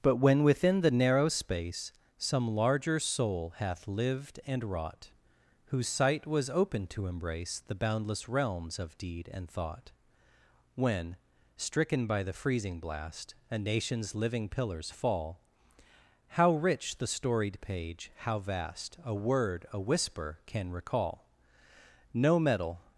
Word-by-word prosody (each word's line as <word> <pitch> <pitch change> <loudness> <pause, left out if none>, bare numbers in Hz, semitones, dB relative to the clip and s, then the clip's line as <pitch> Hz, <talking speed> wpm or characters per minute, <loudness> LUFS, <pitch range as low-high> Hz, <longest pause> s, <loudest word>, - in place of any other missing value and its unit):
But 135 -3 +6
when 135 +3 +7
within 180 +7 +6
the 160 -3 +7
narrow 130 +4 +6
space 85 - -2 0.3
Some 120 -5 +1
larger 135 +8 +3
soul 95 - 0
hath 90 -2 -4
lived 130 +7 -2
and 130 -3 -2
wrought, 85 -7 -6 0.5
Whose 125 -4 -1
sight 140 +3 +3
was 150 -3 +1
open 145 - +1
to 95 +3 -5
embrace 85 -1 -5
The 105 - -6
boundless 110 0 -2
realms 100 -11 -1
of 85 -3 -8
deed 85 -2 -9
and 90 -3 -9
thought, - - -7 0.8
When, 95 -9 0 0.4
stricken 150 - +1
by 105 -3 +1
the 95 0 -5
freezing 105 -9 -1
blast, 80 -1 -8
A 115 - -2
nation's 110 0 -1
living 115 -1 -1
pillars 90 -6 -4
fall, 90 -8 -2 0.9
How 170 0 +7
rich 160 -1 +1
the 125 - -3
storied 110 -6 0
page, 85 -3 -8
how 115 -2 -2
vast, 95 -4 -6
A 110 - -3
word, 110 -3 +1
a 105 - -5
whisper, 90 - 0
can 95 -5 -5
recall! 90 0 -3 0.9
No 150 +8 +6
medal 95 - +2
110 Hz, 135 wpm, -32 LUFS, 90-130 Hz, 0.9 s, when